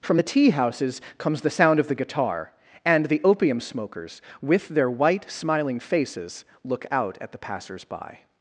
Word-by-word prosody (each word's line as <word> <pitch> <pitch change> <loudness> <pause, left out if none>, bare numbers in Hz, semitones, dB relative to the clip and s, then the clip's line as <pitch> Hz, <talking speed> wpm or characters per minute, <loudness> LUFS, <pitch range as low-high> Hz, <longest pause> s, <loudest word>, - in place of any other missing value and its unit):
From 180 - +1
the 170 - +4
tea 275 +3 +5
houses 130 - -2 0.2
comes 155 -2 -3
the 155 - +1
sound 155 0 +5
of 150 0 +1
the 140 - 0
guitar, 130 -1 -4 0.3
and 160 -2 +4
the 150 0 +1
opium 190 -10 +4
smokers 85 -8 -10 0.2
with 170 +8 +1
their 150 -6 +1
white 160 +11 +1
smiling 150 -6 -2
faces 130 - -4 0.2
look - - -5
out - - -2
at - - -13
the - - -16
passers - - -10
by. - - -13
150 Hz, 180 wpm, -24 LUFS, 130-170 Hz, 0.3 s, tea